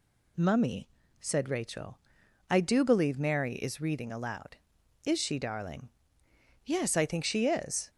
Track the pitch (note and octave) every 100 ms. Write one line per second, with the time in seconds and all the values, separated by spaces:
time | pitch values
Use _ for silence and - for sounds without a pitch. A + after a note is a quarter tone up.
0 | _ _ _ - F3 A3+ D#3 F#2+ - _
1 | _ _ - D3+ C3+ B2 A#2 A2+ G#2 -
2 | _ _ _ _ _ F#3 F3 B3 B3+ A3
3 | D3 C3 D3+ D3 C3 - C3 - D#3 D3
4 | A#2 A#2 A#2+ G#2 - - _ _ _ _
5 | - D#4+ - C#3+ A#2+ G#2+ F#2+ D2 B2 _
6 | _ _ _ _ _ _ - F4 A3 E3+
7 | D#3 E3 - A3 A#3+ E4 - - -